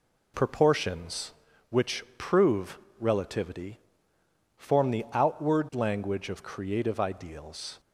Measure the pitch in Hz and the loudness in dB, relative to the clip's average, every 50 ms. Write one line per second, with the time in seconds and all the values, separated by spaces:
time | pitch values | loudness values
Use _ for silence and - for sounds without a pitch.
0 | _ _ _ _ _ _ _ - 135 - - - 151 151 147 - - 98 90 85 | _ _ _ _ _ _ _ 0 0 0 4 4 4 4 4 2 0 -4 -4 -6
1 | 85 87 - - - - - _ _ _ _ _ _ _ 113 123 120 - - - | -10 -10 -10 -10 -10 -12 -16 _ _ _ _ _ _ _ 0 2 2 2 -4 -8
2 | - - - _ - - - 185 202 156 110 98 90 87 - - - _ _ - | -10 -14 -14 _ -4 2 4 6 6 6 4 2 -2 -6 -14 -18 -20 _ _ -2
3 | 117 113 110 101 90 - - 110 95 87 95 90 90 98 113 _ _ _ _ _ | 2 2 2 2 0 -2 -4 -4 -4 -4 -6 -10 -10 -10 -12 _ _ _ _ _
4 | _ _ _ _ _ _ _ _ _ _ _ _ - - 147 143 135 131 117 110 | _ _ _ _ _ _ _ _ _ _ _ _ -2 2 4 4 4 2 0 -2
5 | 110 - - 120 135 156 - - 151 151 156 156 151 139 - 123 113 107 104 101 | -4 -2 2 2 4 2 2 0 0 2 2 2 0 -2 -2 -2 0 0 0 -2
6 | 98 98 98 98 - - 95 - - - - - 98 95 101 113 117 113 104 110 | -2 -2 -4 -4 -4 -8 -10 -10 -10 -14 -10 -8 -4 -2 -2 0 0 -2 0 0
7 | 104 95 92 - 95 85 78 76 73 78 78 - - - - - _ _ | -2 -2 -2 -8 -12 -14 -14 -14 -14 -14 -14 -12 -14 -14 -14 -16 _ _